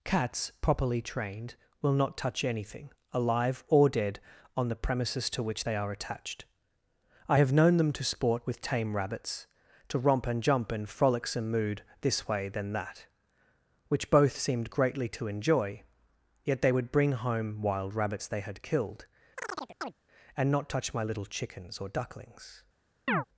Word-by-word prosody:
Cats, - - 0
properly 120 -3 +2
trained, 115 -1 -6 0.3
will 145 -1 +3
not 135 -1 +2
touch 130 +1 -2
anything, 115 +3 -4 0.2
alive 120 +1 +1
or 145 -2 +9
dead, 105 -6 -1 0.4
on 125 -1 +1
the 115 - -2
premises 125 +1 -1
to 125 - -2
which 110 -1 -3
they 115 - -1
are 100 0 -2
attached. 100 -1 -7 0.8
I 140 - +6
have 140 -2 +6
known 165 +4 +8
them 155 -2 +4
to 135 - -5
sport 120 -2 +1
with 125 -2 -4
tame 110 -5 -1
rabbits, 95 -2 -4 0.4
to - - 0
romp 135 -1 +3
and 120 -1 -1
jump 125 -3 +3
in 110 -2 -4
frolicsome 120 0 +1
mood 105 -2 -1 0.2
this - - +1
way, 100 -2 -1
then 100 0 -5
that, 105 - -6 0.8
which 145 - 0
both 145 -3 +7
seemed 115 -5 -1
greatly 130 -2 +1
to 115 - -5
enjoy, 105 0 +1 0.6
yet 140 -4 0
they 130 0 +5
would 125 -1 0
bring 145 -1 +5
home 110 -4 -2
wild 95 -1 -1
rabbits 105 -2 -2
they 105 - -3
had 100 -1 -10
killed, - - -2 1.3
and 135 +1 +3
not 145 0 0
touch 130 -2 -2
my 115 - -1
little 110 -2 -4
chickens 100 0 -8
or 100 - -6
ducklings. 95 - -9
120 Hz, 160 wpm, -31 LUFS, 105-135 Hz, 1.3 s, or